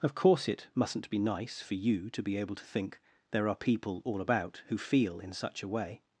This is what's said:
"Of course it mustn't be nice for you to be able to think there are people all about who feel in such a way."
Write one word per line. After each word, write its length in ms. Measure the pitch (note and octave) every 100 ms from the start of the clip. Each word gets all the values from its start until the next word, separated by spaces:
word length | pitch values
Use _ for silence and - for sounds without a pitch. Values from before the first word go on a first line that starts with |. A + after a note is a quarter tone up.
"Of 140 | D3
course 320 | - F#3+ E3+ -
it 200 | - -
mustn't 360 | B2+ A2 A2 -
be 100 | G#2+
nice 420 | G#2 F#2+ A#2+ -
for 140 | -
you 340 | F#2+ A2 G2 G2+
to 140 | -
be 140 | G2+ G2
able 180 | G2+
to 80 | G2+
think 360 | - A2+ F#2+ - _ _ _
there 160 | A2 G#2
are 80 |
people 460 | G2 - A2 G#2+ F2+
all 160 | B2+ G2+
about 440 | F#2 A#2 F2+ - -
who 100 | G#2+
feel 420 | - C#3 G#2 F2
in 120 | F#2+
such 280 | F#2 - -
a 60 | G2
way." 340 | A2+ F#2 A2 _ _